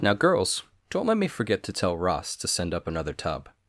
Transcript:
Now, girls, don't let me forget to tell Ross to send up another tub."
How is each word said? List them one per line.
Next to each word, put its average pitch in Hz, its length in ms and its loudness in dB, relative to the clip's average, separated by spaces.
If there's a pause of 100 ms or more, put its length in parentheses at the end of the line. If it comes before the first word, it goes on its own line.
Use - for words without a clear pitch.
Now, 101 120 4
girls, 156 480 2 (260)
don't - 180 -2
let 220 120 2
me 196 100 2
forget 107 360 -2
to 104 100 -6
tell 87 240 0
Ross 87 400 0
to - 100 -6
send 85 260 -2
up 85 140 -4
another 80 240 -4
tub." 71 380 -6 (180)